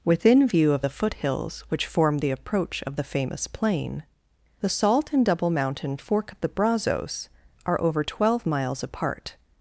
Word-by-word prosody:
Within 225 +11 +6
view 160 -9 +4
of 140 -1 0
the 140 - 0
foothills 145 -6 -3
which 160 - -1
form 155 -3 +2
the 145 -1 0
approach 165 +8 -3
of 135 +1 -8
the 145 - -1
famous 135 -1 -3
plain, 155 - -2 0.6
the 200 - 0
Salt 225 +11 +2
and 270 -4 +4
Double 175 -3 +2
Mountain 140 -2 -2
fork 210 +8 -2
of - - -23
the 165 - -1
Brazos 220 +2 -1 0.4
are 175 - 0
over 160 -2 +1
twelve 225 +8 +1
miles 135 -4 -2
apart. - - -6
165 Hz, 170 wpm, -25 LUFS, 140-210 Hz, 0.6 s, Within